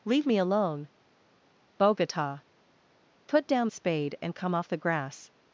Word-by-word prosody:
Leave 255 +7 +2
me 235 -6 +4
alone!" 180 -6 +1 0.9
"Bogota! 175 -8 +2 0.9
Put 300 -1 +3
down 245 -4 +2
spade 160 -9 -2
and 170 - -5
come 180 -2 -2
off 170 +1 -1
the 175 - -3
grass!" 155 -4 -3
180 Hz, 130 wpm, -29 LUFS, 155-215 Hz, 0.9 s, me